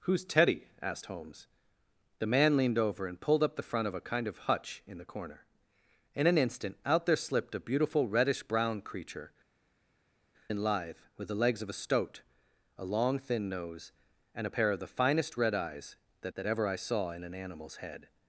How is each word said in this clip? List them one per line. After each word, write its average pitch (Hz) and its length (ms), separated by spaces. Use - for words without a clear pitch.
"Who's 180 200
Teddy?" 156 400
asked - 240
Holmes. 85 400
The - 80
man 139 320
leaned 123 220
over 104 260
and 90 160
pulled 151 220
up 147 120
the - 80
front 113 240
of 95 60
a 90 80
kind 120 260
of - 220
hutch - 380
in 98 100
the 82 80
corner. 82 400
In 143 100
an 175 140
instant 113 380
out 156 180
there 160 120
slipped - 360
a 101 60
beautiful 139 480
reddish 123 340
brown 113 400
creature, 80 500
and 104 160
lithe, 92 360
with 98 100
the 104 80
legs 113 260
of 101 80
a 101 60
stoat, - 480
a 92 60
long, 120 340
thin 110 300
nose, 85 420
and 110 140
a - 100
pair 107 160
of 95 80
the 90 80
finest 147 520
red 113 160
eyes 78 420
that 92 140
that 98 140
ever 107 200
I 95 100
saw 98 340
in 87 140
an 87 100
animal's 87 420
head. 80 320